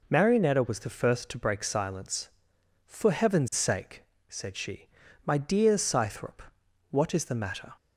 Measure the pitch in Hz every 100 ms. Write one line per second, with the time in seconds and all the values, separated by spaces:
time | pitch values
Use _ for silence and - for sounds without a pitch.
0 | _ 143 214 240 160 135 120 107 120 -
1 | 120 120 - 120 113 104 - 110 98 95
2 | 98 - - _ _ _ _ _ _ -
3 | 220 160 226 190 127 - - 98 - -
4 | _ _ _ - 98 - - 95 _ _
5 | - - - 147 139 196 220 208 - 131
6 | 104 - - - - _ _ _ _ 135
7 | 160 170 - 117 98 - - - _